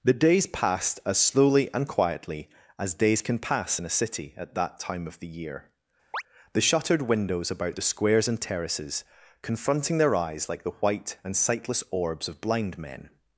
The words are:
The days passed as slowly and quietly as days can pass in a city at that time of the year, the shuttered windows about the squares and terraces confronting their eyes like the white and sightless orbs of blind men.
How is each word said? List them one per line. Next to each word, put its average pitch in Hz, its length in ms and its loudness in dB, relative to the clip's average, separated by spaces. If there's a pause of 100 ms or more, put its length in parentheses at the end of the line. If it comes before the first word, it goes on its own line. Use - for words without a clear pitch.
The 127 100 6
days 170 340 4
passed - 580 -2
as 98 140 0
slowly 139 560 4
and 139 120 0
quietly 80 640 -2 (300)
as 95 160 -4
days 110 260 4
can 120 160 0
pass - 420 -2
in 85 80 -6
a 82 100 -4
city 80 420 -4
at - 180 -12
that 87 240 -2
time 90 280 -6
of - 120 -14
the 87 80 -12
year, 80 440 -10 (840)
the 110 80 2
shuttered 160 400 2
windows 101 500 0
about 90 240 -4
the - 60 -6
squares 110 480 2
and 113 100 -2
terraces 82 640 -6 (380)
confronting 143 560 0
their 147 180 4
eyes 80 320 -2
like - 160 -6
the - 160 -4
white 104 460 0
and 95 100 -6
sightless - 560 0
orbs 85 380 -2
of 78 100 -14
blind 107 380 0
men. 71 320 -12 (280)